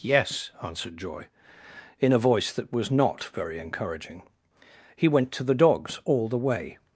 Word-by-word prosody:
"Yes," - - +2
answered 85 0 -8
Joy, - - -10 0.7
in 130 - +4
a 125 - +6
voice 125 +1 +3
that - - -8
was 115 -4 -1
not 135 0 +2
very 80 0 -7
encouraging. 80 0 -8 0.7
"He 165 - +3
went 135 -4 +3
to 135 - -5
the 135 +1 +2
dogs 165 +4 +4
all 130 -9 +1
the 125 - -2
way. 125 -1 -3
125 Hz, 165 wpm, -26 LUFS, 110-135 Hz, 0.7 s, a